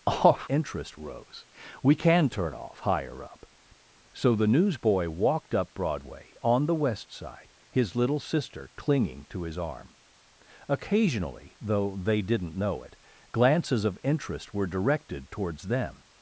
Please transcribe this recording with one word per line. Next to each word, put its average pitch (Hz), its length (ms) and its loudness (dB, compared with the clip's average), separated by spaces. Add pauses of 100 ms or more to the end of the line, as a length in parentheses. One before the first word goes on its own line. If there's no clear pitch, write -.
"All - 320 4 (100)
interest, 135 500 -4
Rose. 65 460 -14 (380)
We 139 120 6
can 165 360 4
turn 82 240 -2
off - 260 -12
higher 67 420 -2
up." - 220 -18 (680)
So 120 240 2
the 104 100 4
newsboy 110 640 4
walked 113 420 0
up 95 220 -2
Broadway, 71 640 -6
on 127 260 2
the 165 100 0
west 131 340 -2
side, - 420 -14 (160)
his 117 280 0
little 131 240 2
sister - 560 -4
clinging 104 540 0
to 90 120 -6
his 82 160 -6
arm. 73 380 -8 (720)
Occasionally, 120 920 -2
though 101 360 0
they 107 260 2
didn't 90 320 -2
know 92 300 -2
it, - 100 -20 (380)
glances 123 520 2
of 95 200 0
interest 131 500 -2
were 98 140 0
directed 92 640 -2
towards 87 320 -6
them. 101 400 -4 (160)